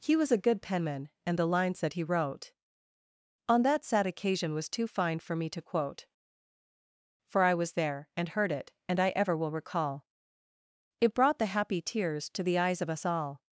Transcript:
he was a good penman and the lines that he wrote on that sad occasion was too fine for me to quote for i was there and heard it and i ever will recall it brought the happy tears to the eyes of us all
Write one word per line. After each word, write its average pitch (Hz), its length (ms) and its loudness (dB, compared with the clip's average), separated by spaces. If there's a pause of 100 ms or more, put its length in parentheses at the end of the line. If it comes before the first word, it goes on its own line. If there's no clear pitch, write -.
he 302 140 2
was 311 160 2
a 208 140 2
good 233 180 2
penman 151 480 -4 (160)
and 175 100 0
the 170 80 2
lines 180 360 0
that 156 120 -2
he 175 100 -4
wrote 160 500 -4 (960)
on 240 140 6
that 285 220 2
sad 208 240 2
occasion 180 480 -2
was 156 120 -4
too 233 200 -4
fine 170 320 -2
for - 160 -6
me 165 140 -2
to 165 120 -8
quote - 460 -6 (1200)
for 190 160 4
i 180 100 6
was 170 200 -2
there 147 420 -2
and 170 140 -4
heard 208 220 0
it - 220 -6 (140)
and 180 120 0
i 185 100 4
ever 185 280 0
will 160 140 -2
recall 151 560 -4 (920)
it 233 140 4
brought 277 240 4
the 196 160 -2
happy 208 260 0
tears 165 500 -4
to - 120 -6
the 175 160 2
eyes 180 240 0
of 160 80 -2
us 160 160 -6
all 156 360 -2 (180)